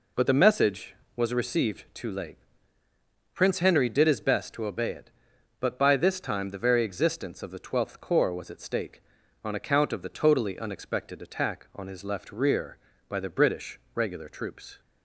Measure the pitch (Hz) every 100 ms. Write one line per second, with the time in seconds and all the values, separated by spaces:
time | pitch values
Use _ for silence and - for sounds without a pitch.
0 | _ - 127 131 190 - 107 95 - -
1 | _ - 117 120 113 175 120 95 - -
2 | 113 95 80 - _ _ _ _ _ _
3 | _ _ _ - 196 185 185 165 123 123
4 | 156 123 - 113 - - 107 92 117 80
5 | - _ _ _ _ _ 131 - 139 139
6 | 131 185 - 101 98 95 117 123 110 87
7 | 156 - 92 85 92 92 - 127 113 -
8 | - 170 104 90 87 87 - 117 87 -
9 | _ _ _ _ 107 104 - 143 147 104
10 | 90 - 156 139 104 - 107 98 - 107
11 | - 87 87 - 131 92 - - 95 92
12 | 101 101 - 104 139 107 73 - _ _
13 | _ 98 92 107 139 85 - - _ -
14 | 110 87 78 - 107 - - - _ _